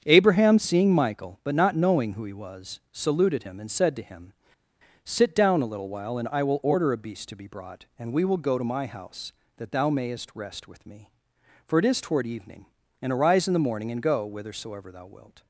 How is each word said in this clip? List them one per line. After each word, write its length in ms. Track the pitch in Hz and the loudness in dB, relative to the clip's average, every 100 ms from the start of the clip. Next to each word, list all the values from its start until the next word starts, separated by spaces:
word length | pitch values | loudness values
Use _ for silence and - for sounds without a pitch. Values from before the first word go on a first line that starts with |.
| 151 | 8
Abraham, 500 | 165 196 185 220 220 | 8 8 6 6 6
seeing 380 | - 175 196 | 4 4 4
Michael, 440 | 170 120 104 92 95 | 4 2 -2 -12 -10
but 100 | 143 | -4
not 220 | 143 190 | 2 2
knowing 380 | 160 180 170 113 | 2 2 2 0
who 100 | 101 | -6
he 100 | 104 | -10
was, 460 | 98 95 95 92 - _ | -10 -14 -14 -16 -18 _
saluted 520 | - 156 151 190 139 | -6 -4 0 0 0
him 180 | 98 95 | -8 -12
and 100 | 107 | -10
said 280 | - 180 127 | 0 0 0
to 60 | |
him, 300 | - 85 90 _ _ _ _ _ _ _ | -14 -18 -18 _ _ _ _ _ _ _
"Sit 320 | - - 240 - | -12 2 2 4
down 260 | 196 175 | 4 4
a 60 | 117 | 0
little 200 | 104 98 | -6 -8
while, 300 | 101 104 123 | -8 -6 -6
and 100 | 113 | -4
I 120 | 143 | -2
will 180 | 139 139 | 0 0
order 280 | 139 180 156 | 0 2 0
a 60 | 117 | -2
beast 320 | 107 98 - | -6 -14 -14
to 60 | 98 | -14
be 100 | 98 | -14
brought, 400 | 101 92 90 - _ | -14 -14 -16 -20 _
and 120 | 117 | -4
we 140 | 139 185 | -2 0
will 120 | 185 | 0
go 200 | 143 127 | 0 -2
to 60 | |
my 240 | 120 131 127 | -2 -4 -6
house, 460 | 104 90 - - _ _ _ | -10 -16 -16 -18 _ _ _
that 140 | 113 | -6
thou 200 | 139 147 | -2 0
mayest 440 | 143 120 120 - 110 | 0 -2 -8 -12 -12
rest 320 | 101 - - | -12 -12 -18
with 160 | 90 104 | -20 -20
me, 260 | 104 107 _ _ _ _ _ _ | -20 -20 _ _ _ _ _ _
for 100 | 160 | 2
it 80 | 220 | 2
is 160 | 254 | 0
toward 240 | - 151 117 | 0 -2 -2
evening, 400 | 117 95 - 98 _ _ _ | -8 -12 -20 -20 _ _ _
and 100 | 131 | -4
arise 320 | 127 156 185 180 | 2 4 4 4
in 80 | |
the 60 | 175 | 2
morning 320 | 139 107 113 | 2 -2 -4
and 100 | 120 | -2
go 260 | 156 135 104 | 0 0 -4
whithersoever 640 | 104 104 101 113 101 95 | -8 -10 -12 -12 -12 -14
thou 140 | 90 92 | -18 -18
wilt." 380 | 101 107 _ | -20 -20 _